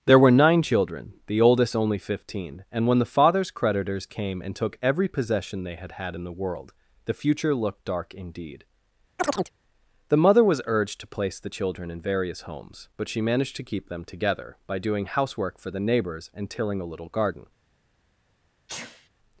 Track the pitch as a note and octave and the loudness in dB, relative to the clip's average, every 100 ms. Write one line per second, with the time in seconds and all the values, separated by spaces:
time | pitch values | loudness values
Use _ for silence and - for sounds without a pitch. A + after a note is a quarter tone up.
0 | - C3 C3 B2 D#3 E3+ D#3 A2+ F2 D#2 | 8 8 10 8 8 4 2 0 0 -4
1 | A#1 - - G#2+ A#2 B2 A#2+ A2+ A2 G2+ | -14 -20 -4 6 6 6 2 2 0 -2
2 | - G2+ - G#2 E2 F2 - A2+ A#2 B2 | -4 -6 -6 -10 -10 -12 -8 -2 2 2
3 | A#2+ - D3+ F#3 F#3 - A2+ G2+ G2 G2 | 2 4 4 4 -4 -2 0 0 -2 -6
4 | - - G2+ F#2 F#2 G2 A2+ - B2+ D3 | -6 -6 -4 -6 -8 -4 -6 -2 -2 0
5 | F#3+ - A2 G#2+ - G2 F2+ E2+ F#2 - | -2 -2 -2 -2 -2 -8 -8 -8 -12 -10
6 | F#2 F2 F2 F2 F#2+ D#2+ C2 _ _ _ | -10 -8 -10 -6 -6 -6 -12 _ _ _
7 | - - C#3+ D3 D#3 C3+ G#2+ - - F2+ | -8 -2 0 0 0 0 -2 -4 -6 -6
8 | - - F2+ E2+ D#2+ C2 _ _ _ _ | -6 -12 -12 -10 -12 -14 _ _ _ _
9 | _ - - G3+ - _ _ _ _ _ | _ -4 -2 -2 -6 _ _ _ _ _
10 | _ D3+ F3+ G#3 G#3+ C#3+ - A2 G2+ - | _ 4 6 6 6 2 0 0 0 -6
11 | - - G2 - G2 - F#2+ F2 F2 E2+ | -12 -4 -4 -4 -12 -4 -4 -4 -8 -6
12 | F#2 G2 F2+ D#2+ - D2+ G1+ - - - | -2 -2 -2 -6 -12 -12 -14 -20 -20 -10
13 | G#2+ A#2 A2 B2 C#3 - B2+ G2+ - E2+ | -6 -2 0 0 -2 -6 -8 -8 -6 -12
14 | E2+ F2 G2+ F2+ A#1+ - - F#2+ G#2+ G#2 | -10 -4 -2 -2 -8 -18 -8 -6 -2 -4
15 | G2 - C#3 - F#2 _ - F#2+ G#2 A#2+ | -2 -2 -4 -4 -6 _ -10 -4 0 0
16 | F2+ E2 - - G2+ - G#2+ G2 F2 D#2+ | 0 -10 -12 -12 -10 -6 -4 -4 -6 -10
17 | E2 A2 G#2 E2 - _ _ _ _ _ | -8 -2 -2 -4 -18 _ _ _ _ _
18 | _ _ _ _ _ _ _ - A#3 - | _ _ _ _ _ _ _ -14 -14 -20
19 | _ _ _ _ | _ _ _ _